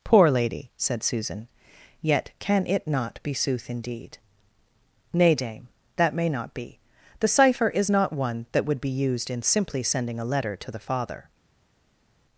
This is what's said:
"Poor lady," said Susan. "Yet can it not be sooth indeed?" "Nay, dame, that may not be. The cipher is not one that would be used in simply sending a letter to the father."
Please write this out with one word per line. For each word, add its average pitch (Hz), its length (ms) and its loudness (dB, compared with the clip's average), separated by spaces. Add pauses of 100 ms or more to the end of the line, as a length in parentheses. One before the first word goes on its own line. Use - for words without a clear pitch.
"Poor 185 280 8
lady," 120 460 -2
said - 260 -2
Susan. 110 440 -4 (540)
"Yet 151 380 0
can 202 260 2
it - 220 -2
not 135 360 -2
be 147 100 -4
sooth 127 360 -2
indeed?" 120 480 -8 (960)
"Nay, 170 220 6
dame, 113 340 -8 (280)
that 165 160 2
may 165 160 0
not 131 240 -4
be. - 260 -12 (400)
The 220 80 2
cipher 254 420 4
is 202 220 0
not 196 220 2
one 120 400 -4
that 117 140 2
would 143 140 -2
be 139 100 -4
used 131 400 -2
in 120 120 -6
simply 143 400 -2
sending 117 360 -2
a 117 60 -6
letter 120 320 -2
to - 160 -12
the 110 60 -10
father." - 520 -6 (1080)